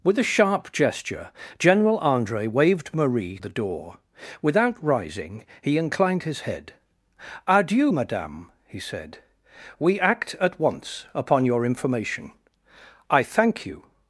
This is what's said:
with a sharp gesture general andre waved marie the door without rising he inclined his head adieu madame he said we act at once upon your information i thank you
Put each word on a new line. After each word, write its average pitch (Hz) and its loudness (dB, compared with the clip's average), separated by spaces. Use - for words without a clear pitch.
with 196 2
a 254 2
sharp 196 2
gesture - -2
general 214 4
andre 113 0
waved 151 2
marie 120 0
the 104 -10
door 85 -6
without 220 2
rising 98 -4
he 147 0
inclined 180 0
his 151 -8
head 78 -8
adieu 202 4
madame 90 -4
he 101 -12
said - -12
we 185 2
act 202 0
at 180 -2
once - -4
upon 135 2
your 120 2
information 120 -4
i 139 4
thank - 0
you 78 -12